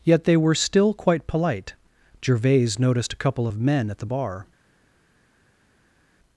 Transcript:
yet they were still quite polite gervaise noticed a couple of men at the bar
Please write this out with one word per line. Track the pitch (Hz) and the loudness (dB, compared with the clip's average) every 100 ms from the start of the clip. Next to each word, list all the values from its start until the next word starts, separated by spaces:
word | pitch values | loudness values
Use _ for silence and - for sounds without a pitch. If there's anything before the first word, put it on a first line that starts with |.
yet | - 165 | 4 2
they | - | 4
were | 165 156 | 2 2
still | 156 - 196 208 | 0 0 2 2
quite | 208 - 165 - | 0 -2 -2 -2
polite | 160 170 104 - - _ _ _ _ | -4 -4 -4 -10 -20 _ _ _ _
gervaise | - 120 131 135 120 104 | -2 0 4 2 2 0
noticed | 127 120 - | 0 0 -4
a | - | -4
couple | 139 127 117 | -4 -2 -4
of | 104 | -2
men | 127 143 107 | -2 0 -4
at | 101 | -8
the | |
bar | 107 131 120 92 90 _ _ _ _ _ _ _ _ _ _ _ _ _ _ _ _ _ _ | -8 -6 -6 -8 -14 _ _ _ _ _ _ _ _ _ _ _ _ _ _ _ _ _ _